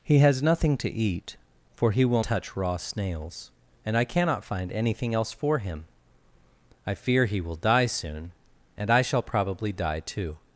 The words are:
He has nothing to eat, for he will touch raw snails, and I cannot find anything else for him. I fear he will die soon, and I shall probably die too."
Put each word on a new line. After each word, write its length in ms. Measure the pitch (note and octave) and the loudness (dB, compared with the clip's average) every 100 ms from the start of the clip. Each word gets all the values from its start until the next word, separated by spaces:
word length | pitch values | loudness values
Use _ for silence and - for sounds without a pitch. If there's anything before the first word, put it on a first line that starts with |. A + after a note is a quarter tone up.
He 160 | - D3 | 6 6
has 220 | C#3+ C3 | 6 4
nothing 360 | D3 E3 D3+ C#3 | 2 2 2 0
to 140 | G#2 | -2
eat, 460 | A2 A2 F2 - - _ _ _ | 0 0 -2 -8 -20 _ _ _
for 180 | - A#2 | 0 2
he 140 | G#2 | 4
will 180 | B2+ A#2+ | 2 2
touch 340 | A2+ G2+ - - | 0 -2 -4 -4
raw 200 | F#2 F2 | -2 -2
snails, 720 | - - G2 E2 D#2+ - - _ _ _ | -6 -6 -4 -4 -8 -12 -20 _ _ _
and 120 | A2 A2+ | -2 0
I 80 | |
cannot 400 | A#2+ F3 F3 C3+ | 0 0 0 -2
find 260 | - F#2+ F#2 | -4 -4 -4
anything 420 | G#2 A#2 G#2+ A#2+ | 0 0 0 -2
else 200 | A2+ A2 | 0 -2
for 260 | - D3 D3 | -2 -2 0
him. 260 | G2 D#2+ D#2+ _ _ _ _ _ _ _ _ _ | -2 -8 -12 _ _ _ _ _ _ _ _ _
I 100 | - | -8
fear 300 | G2 - B2+ | -6 0 2
he 160 | A#2 G2 | 2 0
will 160 | E2+ D#2+ | -4 -2
die 300 | A2 B2 A#2+ | 2 4 2
soon, 440 | - E2 D2+ E2+ - _ _ _ - | -2 -8 -8 -10 -16 _ _ _ -6
and 140 | G#2 | 2
I 100 | B2 | 2
shall 220 | C3 C3 | 4 -2
probably 500 | - A2+ G2 F#2 G#2+ | 0 -2 -2 -2 -4
die 280 | F#2 E2 D#2+ | -2 -2 -4
too." 360 | - - E2+ D#2 _ | -6 -6 -6 -8 _